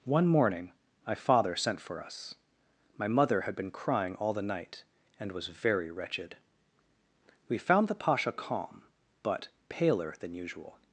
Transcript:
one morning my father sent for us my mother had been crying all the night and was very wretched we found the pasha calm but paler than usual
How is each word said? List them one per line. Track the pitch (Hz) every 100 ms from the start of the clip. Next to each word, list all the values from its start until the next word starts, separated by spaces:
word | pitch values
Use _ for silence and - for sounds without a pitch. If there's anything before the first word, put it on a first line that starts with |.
one | 127 147
morning | 175 160 113 87 90 _ _ _
my | -
father | 104 - 127 98
sent | 85 117 92
for | - 82
us | - - - - _ _ _ _ _
my | - 104
mother | 120 143 104
had | 107
been | 95 95
crying | - - 120 92
all | 95 107
the | 104
night | 101 92 - - _ _ _ _
and | 104
was | 90 85
very | 85 117 101 82
wretched | 87 85 - 87 - _ _ _ _ _ _ _ _ _ _ _
we | 110
found | - 190 214
the |
pasha | 202 - 135 120
calm | - - 110 85 - _ _ _ _
but | 110 92 - _ _
paler | - 165 107 80 -
than | 87
usual | 87 87 - - - _